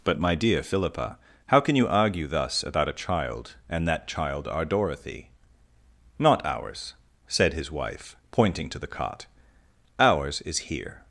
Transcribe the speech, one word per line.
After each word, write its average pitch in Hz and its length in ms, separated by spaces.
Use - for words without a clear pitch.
'But, 87 160
my 87 160
dear 95 280
Philippa, 95 540
how 135 120
can 143 160
you 123 120
argue 95 400
thus 71 360
about 76 260
a 73 40
child, 62 600
and 82 180
that - 200
child 73 400
our 85 180
Dorothy?' 95 640
'Not 147 260
ours,' 58 500
said 87 260
his 73 180
wife, 69 440
pointing 90 380
to - 100
the - 80
cot. - 380
'Ours 76 420
is 85 180
here.' - 400